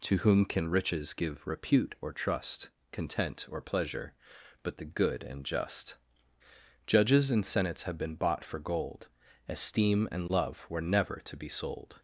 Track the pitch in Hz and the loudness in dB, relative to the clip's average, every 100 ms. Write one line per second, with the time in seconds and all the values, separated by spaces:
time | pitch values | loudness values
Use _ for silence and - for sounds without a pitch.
0 | - 95 107 101 98 95 82 92 - 82 | 0 2 6 6 4 0 0 0 0 -2
1 | 76 - 82 73 - 80 - 135 95 - | -2 -2 -4 -4 -6 -8 2 2 2 -8
2 | 78 - - 92 - - - _ _ - | -8 -4 -2 -2 -2 -6 -8 _ _ -8
3 | 80 - 85 - - 78 - 95 78 - | -4 -2 -2 -4 -8 -10 -4 -2 -2 -6
4 | - _ - - - _ 85 - 78 - | -10 _ -20 -20 -20 _ -8 -8 -10 0
5 | 92 64 71 67 71 78 - - - - | 2 0 -8 -8 -4 -4 -2 -6 -8 -14
6 | _ _ _ _ - - - _ - 107 | _ _ _ _ -20 -20 -20 _ 4 4
7 | 107 139 135 113 101 107 90 82 - 80 | 6 4 6 2 2 2 0 -2 -4 -4
8 | 80 80 87 82 - 78 78 85 69 - | -6 0 0 0 -4 -8 -4 -2 -4 -10
9 | - _ _ _ - 87 - - 107 101 | -20 _ _ _ -2 4 4 4 4 2
10 | 107 90 87 92 69 - - 82 82 101 | 0 -4 0 0 0 -8 -6 -4 2 2
11 | 90 - - 71 76 - 73 - - - | 0 -6 -10 -10 -4 -4 -4 -8 -12 -20